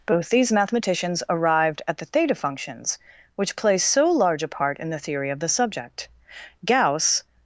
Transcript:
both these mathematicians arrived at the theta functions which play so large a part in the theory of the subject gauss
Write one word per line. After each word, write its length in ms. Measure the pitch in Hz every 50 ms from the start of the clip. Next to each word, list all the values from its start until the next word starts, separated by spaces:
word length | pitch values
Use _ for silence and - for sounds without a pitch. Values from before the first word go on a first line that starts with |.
| _
both 220 | - 160 170 165 -
these 200 | 233 247 262 -
mathematicians 680 | 220 202 202 196 233 240 - 196 180 - - 175 180 170 - -
arrived 540 | 175 165 165 165 160 160 160 160 156 - -
at 120 | - 160 -
the 60 | 160
theta 280 | _ - 302 330 285 208
functions 640 | - - 139 139 139 - 147 120 113 - - - - _ - - - _ _ _
which 200 | - 202 - -
play 220 | - - 208 190
so 320 | 180 - - - 277 294 339
large 320 | 359 285 196 175 160 147
a 60 | 156
part 320 | 147 - - 143 143 143 -
in 100 | - 160
the 80 | 160
theory 320 | 147 - - 147 139 139 139
of 120 | 139 143
the 80 | 170 165
subject 600 | - - 247 226 - 135 120 123 _ - - - - _ _ _ - - - - _ _ -
gauss 560 | - 254 262 220 147 143 156 - - - - - _ _ _ _